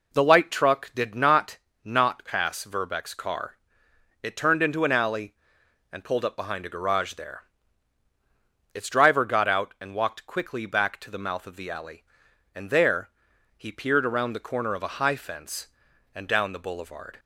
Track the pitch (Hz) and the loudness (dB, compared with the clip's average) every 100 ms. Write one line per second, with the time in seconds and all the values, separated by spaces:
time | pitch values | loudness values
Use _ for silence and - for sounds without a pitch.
0 | _ 143 143 165 170 - 139 135 - - | _ 2 8 8 6 2 4 4 -2 -4
1 | 117 107 143 151 - - _ _ 107 123 | -4 2 4 4 2 -20 _ _ -2 2
2 | 123 - - 98 82 - 101 101 90 85 | 2 0 -6 -2 -2 -4 -6 -4 -4 -6
3 | - - 98 82 - _ _ _ _ _ | -8 -10 -6 -6 -8 _ _ _ _ _
4 | _ _ 113 - 156 160 160 156 156 127 | _ _ -12 0 2 4 2 2 2 4
5 | 113 110 104 _ _ _ _ _ _ 95 | 2 -2 -8 _ _ _ _ _ _ -16
6 | - 123 110 - 98 95 90 85 95 98 | -2 -2 0 -4 -8 -8 -8 -4 0 0
7 | 90 - 76 - _ _ _ _ _ _ | 0 -8 -12 -14 _ _ _ _ _ _
8 | _ _ _ _ _ _ _ - - 127 | _ _ _ _ _ _ _ -14 -2 6
9 | 147 139 117 110 104 98 101 _ 95 98 | 6 6 2 2 2 0 -2 _ -10 -2
10 | 110 - - - - 127 110 104 101 - | -2 -4 -6 -6 -6 -8 -2 0 0 -2
11 | - 101 98 92 - 92 92 82 80 80 | -12 -8 -6 -6 -8 -12 -10 -10 -12 -18
12 | _ _ _ _ _ 92 98 147 160 87 | _ _ _ _ _ -14 -2 2 2 2
13 | 92 _ _ _ _ _ 113 - 131 143 | -4 _ _ _ _ _ -16 -8 0 0
14 | 127 117 123 113 - 123 117 95 90 - | 2 -2 -2 -6 -6 -4 -4 -4 -6 -2
15 | 139 139 - 80 73 - - _ _ _ | -2 -2 -8 -14 -10 -12 -12 _ _ _
16 | _ 98 98 107 98 92 90 87 85 73 | _ -14 -2 0 0 -6 -8 -8 -10 -14
17 | - - | -16 -18